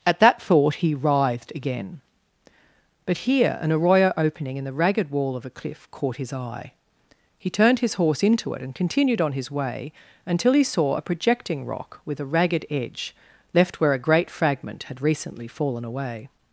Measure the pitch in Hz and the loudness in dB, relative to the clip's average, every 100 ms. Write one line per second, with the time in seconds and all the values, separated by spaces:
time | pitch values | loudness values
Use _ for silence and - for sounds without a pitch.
0 | - 175 226 - - 165 147 - 165 143 | 0 6 6 4 2 4 4 2 -2 0
1 | 147 143 135 120 - 151 131 123 98 151 | 2 2 2 -2 -8 -8 -6 -6 -8 -14
2 | _ _ _ _ _ _ _ _ _ _ | _ _ _ _ _ _ _ _ _ _
3 | - 175 240 269 170 127 151 156 175 190 | -4 -2 0 2 2 0 -2 2 4 6
4 | 190 - 156 - 135 135 135 135 175 208 | 4 2 -2 -2 -8 -6 -8 0 0 0
5 | 151 143 135 127 127 - - - - - | -2 -2 -2 -4 -10 -10 -10 -12 -18 -6
6 | 139 120 127 135 123 113 - _ _ _ | -6 -4 -8 -8 -8 -10 -14 _ _ _
7 | _ _ _ _ 185 - 220 254 233 - | _ _ _ _ -6 4 4 4 0 2
8 | 160 147 202 233 - 117 131 - 180 - | 0 2 2 2 0 -8 -8 -4 -2 2
9 | 277 226 156 139 123 143 135 113 135 - | 2 2 0 -2 -4 -4 -4 -6 -10 -14
10 | - _ - 175 247 277 269 - 143 143 | -20 _ -4 2 4 4 2 0 0 0
11 | - 170 - 240 - 147 123 - - - | -4 0 0 0 -4 -6 -6 -8 -10 -14
12 | - 143 135 160 175 165 - 147 120 - | -10 -8 -2 0 2 -2 -4 -6 -6 -10
13 | - _ _ _ _ 170 180 - 151 135 | -14 _ _ _ _ 2 2 2 2 2
14 | 135 160 175 - 156 139 120 104 - 123 | 2 2 2 -2 0 0 -8 -12 -14 -2
15 | 147 151 - - 117 - 143 117 117 127 | -2 -2 -6 -12 -14 -4 -4 -4 -6 -8
16 | 135 113 117 _ _ | -8 -8 -14 _ _